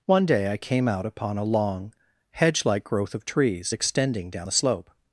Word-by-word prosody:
One 190 0 +5
day 100 - +2
I 105 - -3
came 130 +1 0
out 95 -4 -1
upon 105 -1 -5
a 100 - -3
long, 105 -2 -1 0.4
hedge 165 -2 +3
like 100 -1 +1
growth 100 -2 -3
of 110 - -8
trees 115 - 0
extending 115 -4 0
down - - -10
the - - -10
slope. - - +2
110 Hz, 200 wpm, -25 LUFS, 100-130 Hz, 0.4 s, One